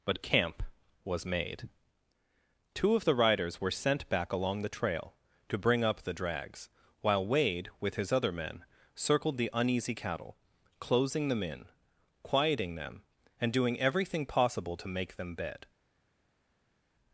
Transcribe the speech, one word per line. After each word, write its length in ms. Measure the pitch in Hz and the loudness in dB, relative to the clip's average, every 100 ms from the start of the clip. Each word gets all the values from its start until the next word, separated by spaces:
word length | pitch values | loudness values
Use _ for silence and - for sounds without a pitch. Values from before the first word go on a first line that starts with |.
But 180 | - 95 | -2 -4
camp 400 | - 131 85 - - - _ _ | 2 2 2 -4 -8 -8 _ _
was 220 | 95 87 | -4 -2
made. 440 | 92 90 90 90 - _ _ _ _ _ _ _ _ _ _ | 0 -2 -2 -8 -12 _ _ _ _ _ _ _ _ _ _
Two 220 | - 196 | 0 2
of 100 | 226 | 4
the 100 | 175 | 2
riders 460 | 123 113 101 85 - | 4 6 4 0 -2
were 100 | 95 | -4
sent 360 | - 135 143 - | -2 -2 -2 0
back 220 | 95 87 | -2 0
along 300 | 92 92 104 | 0 0 -2
the 140 | 104 | -4
trail 380 | - 110 82 - _ _ _ _ | -2 -2 -2 -6 _ _ _ _
to 80 | 107 | 0
bring 260 | 117 120 | 2 4
up 180 | 113 107 | 2 0
the 120 | - | -6
'drags' 560 | 85 90 78 - - - _ _ _ | -4 -2 -4 -6 -14 -18 _ _ _
while 240 | 107 101 | 2 2
Wade, 440 | 98 139 127 87 92 - | 2 2 2 -2 -8 -4
with 160 | 101 | -4
his 160 | - 98 | -2 0
other 200 | 131 117 | 0 0
men, 320 | 85 78 80 - _ _ | -2 -6 -10 -18 _ _
circled 440 | - - 147 156 127 | -8 2 2 2 -2
the 120 | 117 | -2
uneasy 420 | 117 123 123 120 | 2 2 2 0
cattle, 420 | 113 104 82 - - _ _ _ _ | -4 -4 -4 -8 -16 _ _ _ _
closing 500 | - 123 135 156 147 | 2 2 2 0 0
them 120 | 117 | 0
in, 240 | 87 64 - _ _ _ _ _ | -2 -6 -14 _ _ _ _ _
quieting 540 | - 135 156 135 90 | 0 2 2 0 -2
them, 280 | 82 71 92 _ _ _ _ | -4 -8 -10 _ _ _ _
and 120 | 117 | 2
doing 280 | 123 123 120 | 4 2 4
everything 480 | 131 175 190 165 139 | 2 2 -2 -4 0
possible 500 | - 123 - 87 85 | 4 4 2 -4 -6
to 100 | - | -4
make 280 | 92 92 | -4 -4
them 200 | - 90 | -6 -8
bed. 300 | 85 82 - - _ _ _ _ _ _ _ _ _ _ _ _ _ _ | -4 -6 -8 -18 _ _ _ _ _ _ _ _ _ _ _ _ _ _